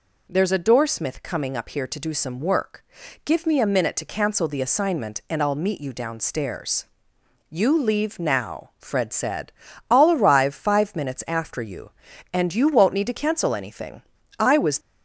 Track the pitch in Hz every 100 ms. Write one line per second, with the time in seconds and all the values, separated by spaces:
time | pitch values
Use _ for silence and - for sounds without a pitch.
0 | _ _ _ 185 185 185 185 247 294 -
1 | 147 - - 165 135 131 - 143 131 147
2 | 156 147 135 123 160 185 - - _ -
3 | - - - 311 320 302 208 196 165 -
4 | - - 214 208 160 143 127 - 196 170
5 | 110 110 _ 156 147 143 185 202 143 120
6 | 117 113 - 160 135 101 - - - _
7 | _ _ _ _ _ 160 233 320 226 208
8 | 208 - 165 131 104 78 - _ - 135
9 | 113 - 117 90 - _ - - _ 254
10 | 330 311 190 139 139 - 208 208 214 165
11 | 135 127 - 165 - - 113 85 53 _
12 | - - - 180 180 185 294 285 196 190
13 | 202 240 294 320 156 110 98 - 76 57
14 | _ _ _ - 220 302 175 - _ _